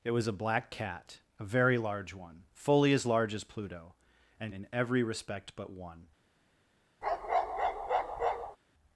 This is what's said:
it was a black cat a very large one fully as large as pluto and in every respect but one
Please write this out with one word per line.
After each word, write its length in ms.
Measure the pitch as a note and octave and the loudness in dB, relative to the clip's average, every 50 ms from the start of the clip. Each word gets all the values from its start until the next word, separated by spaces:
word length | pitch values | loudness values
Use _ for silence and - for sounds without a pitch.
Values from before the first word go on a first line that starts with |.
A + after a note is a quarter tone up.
| _ | _
it 80 | A#2+ | 0
was 160 | A#2 A#2+ A2 | 0 2 2
a 60 | A2+ G2+ | 0 -2
black 380 | F2+ G#2+ A2 A2 A#2+ A#2+ - | -2 0 0 0 0 0 -4
cat 480 | - - A2+ G2 F2 - - - - - _ _ _ _ | -8 -8 -8 -8 -8 -10 -14 -18 -20 -20 _ _ _ _
a 40 | A2 | -8
very 340 | G2 G#2+ B2+ B2+ B2+ B2+ | 0 2 4 4 4 4
large 340 | A#2+ A2 G#2+ G2+ G2+ G2 E2 | 2 0 -2 -4 -6 -8 -10
one 340 | F#2 G2 F2+ F2 D#2 E2 - _ _ | -12 -14 -14 -16 -18 -20 -20 _ _
fully 380 | - - - C#3+ C#3+ C#3+ C#3+ | -4 2 6 6 8 8 6
as 140 | C#3 C3 - | 6 4 4
large 300 | A#2+ A2+ A2+ A2+ G#2+ G#2+ | 4 4 4 4 2 -2
as 80 | G#2 - | -6 -8
pluto 500 | - - A2+ G#2 F#2 F2 E2+ E2 F2+ - _ _ _ _ _ _ _ _ _ | -10 -10 -10 -10 -10 -10 -14 -16 -18 -20 _ _ _ _ _ _ _ _ _
and 140 | A2 A2 | -10 -10
in 140 | G2 F#2+ G2+ - | -8 -10 -12 -4
every 300 | - B2 B2 A#2 B2+ B2+ | -2 0 0 2 2 2
respect 500 | A#2+ A2+ G#2+ - - - G#2 G2 - - _ | 2 2 -2 -6 -6 -8 -8 -8 -10 -12 _
but 160 | - G2+ - | -12 -12 -12
one 360 | G2 F#2 F2+ E2+ E2 E2 E2+ E2 _ _ _ _ _ _ _ _ _ _ _ _ _ _ _ _ _ _ - - - - - - - - - - - - - - - - - - - - - - - - A#4 - - - - - - _ _ _ _ _ _ _ _ | -12 -12 -12 -12 -14 -16 -20 -20 _ _ _ _ _ _ _ _ _ _ _ _ _ _ _ _ _ _ -4 -4 -4 -4 -2 2 2 2 2 2 -2 0 0 0 0 -2 -4 0 0 0 0 -2 -4 0 0 0 0 -2 -6 -12 -14 _ _ _ _ _ _ _ _